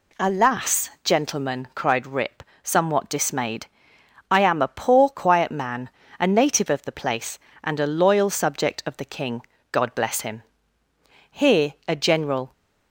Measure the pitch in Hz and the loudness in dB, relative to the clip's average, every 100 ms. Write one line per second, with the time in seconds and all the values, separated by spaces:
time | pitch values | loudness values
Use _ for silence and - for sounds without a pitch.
0 | _ - 190 190 240 - - - - - | _ -4 -2 4 2 2 -2 -4 -4 -8
1 | - 160 151 151 135 127 131 - 151 127 | 0 0 0 -4 -4 -6 -8 -4 0 0
2 | 135 135 - _ - _ - 185 165 147 | -2 -6 -6 _ -20 _ 0 0 2 -2
3 | - 147 - 139 117 113 - _ _ _ | -2 -4 -4 -4 -6 -8 -12 _ _ _
4 | _ - _ 190 196 165 131 - - 254 | _ -20 _ 4 4 2 -2 -2 4 4
5 | 269 - 180 175 165 147 123 123 123 _ | 4 0 2 4 2 -4 -6 -8 -10 _
6 | _ - 180 202 285 - 196 143 - - | _ -4 2 4 2 0 0 -2 -4 -8
7 | 135 113 - - _ - - 147 147 156 | -6 -4 -8 -14 _ -10 -6 -2 -2 2
8 | 185 202 202 - 160 143 151 - - - | 4 4 0 0 -4 -2 -4 -4 -12 -10
9 | 139 - 135 120 _ _ _ - 120 - | -14 -8 -8 -8 _ _ _ -2 -2 -2
10 | 113 - 113 110 _ _ _ _ _ _ | -4 -4 -8 -12 _ _ _ _ _ _
11 | _ _ _ - 285 190 147 - - 151 | _ _ _ 0 4 4 0 -6 -8 -2
12 | - 160 147 135 131 _ _ _ _ | 0 0 0 -4 -6 _ _ _ _